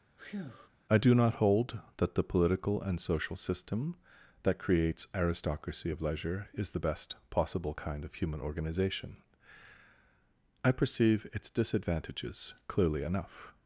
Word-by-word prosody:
I 110 - +9
do 120 +3 +7
not 120 -1 +6
hold 110 +3 +3 0.2
that - - 0
the - - +3
political 95 +3 +2
and 95 -4 -2
social 85 -3 -1
system 105 - -1 0.5
that - - +3
creates 80 -2 +2
aristocracy 85 -4 -1
of - - -5
leisure 80 +6 -3
is 105 -3 -4
the - - -3
best - - -2
possible 75 - -1
kind 75 -1 -7
of - - -12
human 75 -1 -4
organization; 80 +6 -3 1.4
I 130 - +7
perceive 115 -5 +3
its 105 - -7
disadvantages 95 -8 -1
clearly 75 -4 +1
enough. 90 +4 -6
95 Hz, 125 wpm, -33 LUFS, 80-110 Hz, 1.4 s, I